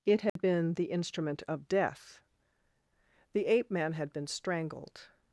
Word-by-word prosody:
It 210 +1 +6
had 200 -4 0
been 170 -2 +3
the 175 0 -1
instrument 165 -4 -2
of 150 -2 -4
death; 195 +4 0 1.1
the 205 - +1
ape 235 +2 +5
man 160 -4 0
had 150 -2 -5
been 145 -2 -6
strangled. 165 -2 -5
170 Hz, 145 wpm, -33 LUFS, 155-190 Hz, 1.1 s, It